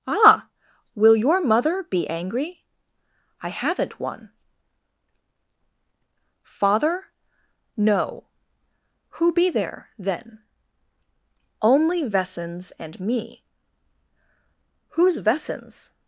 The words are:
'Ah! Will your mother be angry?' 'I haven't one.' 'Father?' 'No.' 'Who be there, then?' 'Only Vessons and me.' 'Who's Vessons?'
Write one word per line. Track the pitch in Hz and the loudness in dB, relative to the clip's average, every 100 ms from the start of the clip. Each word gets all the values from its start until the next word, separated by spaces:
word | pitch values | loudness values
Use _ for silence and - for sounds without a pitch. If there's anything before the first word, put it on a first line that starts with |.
| - | -4
'Ah! | 330 415 202 - _ _ _ _ | 4 6 6 -2 _ _ _ _
Will | - 220 | 2 4
your | 226 240 370 | 6 4 0
mother | 294 220 294 370 | 2 2 2 -4
be | 359 180 - | -2 -4 -2
angry?' | 165 180 233 320 359 _ _ _ _ _ _ _ _ | -6 -4 -6 -6 -10 _ _ _ _ _ _ _ _
'I | 175 | -10
haven't | 180 269 359 185 - | -6 -4 -2 -4 -4
one.' | 127 - 208 _ _ _ _ _ _ _ _ _ _ _ _ _ _ _ _ _ _ _ _ _ | -8 -8 -18 _ _ _ _ _ _ _ _ _ _ _ _ _ _ _ _ _ _ _ _ _
'Father?' | _ - 196 214 302 359 - _ _ _ _ _ _ - | _ -2 0 2 0 -4 -10 _ _ _ _ _ _ -2
'No.' | 208 202 139 - _ _ _ _ _ _ _ _ _ | 2 2 -2 -8 _ _ _ _ _ _ _ _ _
'Who | - 339 | 0 0
be | 339 359 | 2 0
there, | 269 185 - - - | 0 -4 -10 -20 -6
then?' | 190 175 - - _ _ _ _ _ _ _ _ _ _ _ _ | -4 -4 -10 -20 _ _ _ _ _ _ _ _ _ _ _ _
'Only | 214 277 320 359 | 2 4 2 0
Vessons | 262 202 180 - 170 170 180 - | -2 -2 -2 -6 -6 -8 -10 -10
and | 160 156 | -14 -6
me.' | 185 247 - - _ _ _ _ _ _ _ _ _ _ _ _ _ _ _ | -2 -2 -4 -16 _ _ _ _ _ _ _ _ _ _ _ _ _ _ _
'Who's | - 370 302 | 2 2 4
Vessons?' | 196 302 - - - - - _ | 0 0 -2 -6 -10 -14 -14 _